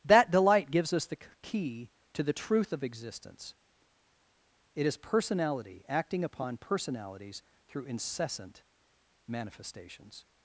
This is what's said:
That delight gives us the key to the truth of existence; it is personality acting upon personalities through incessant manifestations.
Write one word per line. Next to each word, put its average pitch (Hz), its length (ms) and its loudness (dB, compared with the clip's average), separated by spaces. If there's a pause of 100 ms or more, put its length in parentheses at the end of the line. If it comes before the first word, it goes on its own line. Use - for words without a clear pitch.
That 208 280 8
delight 190 400 6
gives 165 220 2
us 165 120 0
the - 120 -8 (240)
key 120 500 -6 (220)
to 156 100 -2
the 143 100 0
truth 220 400 0
of 139 120 -4
existence; 117 720 -10 (1200)
it 151 140 0
is 143 100 0
personality 151 920 -2
acting 170 360 -2
upon 127 320 -6
personalities 101 880 -6 (260)
through 139 160 -10
incessant 120 800 -8 (640)
manifestations. 107 1000 -12 (180)